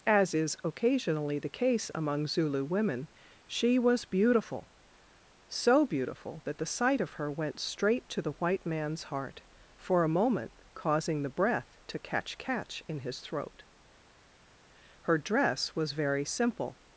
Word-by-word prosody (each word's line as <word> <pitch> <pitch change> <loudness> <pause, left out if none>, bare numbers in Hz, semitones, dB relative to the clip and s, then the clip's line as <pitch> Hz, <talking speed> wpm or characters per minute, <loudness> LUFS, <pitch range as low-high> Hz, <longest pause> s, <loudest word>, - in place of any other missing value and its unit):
As 200 -5 +6
is 155 -1 +1
occasionally 165 - +1
the 150 - -6
case 245 - +1
among 150 -1 -1
Zulu 140 -3 0
women, 160 - -1 0.4
she 240 +2 +3
was 245 -1 +4
beautiful, 220 +4 +2 0.8
so 270 +5 +5
beautiful 155 - -5
that 145 +1 -5
the 160 - -3
sight 250 +8 +2
of 175 -7 -3
her 145 -1 -4
went 150 0 -4
straight 220 +5 +1
to 195 - -3
the 155 - -3
white 175 +5 -1
man's 155 -1 -3
heart, 135 -3 -7 0.3
for 180 -2 +2
a 160 0 +1
moment 210 +4 +2 0.2
causing 155 -1 0
the 140 - -3
breath 195 - 0
to - - -6
catch - - -4
catch 260 -5 -4
in 155 -3 -5
his 125 0 -7
throat. - - -8 1.4
Her 165 - +4
dress 220 - +1
was 155 -3 -1
very 140 -2 0
simple. 235 +8 -1
165 Hz, 150 wpm, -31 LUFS, 150-220 Hz, 1.4 s, As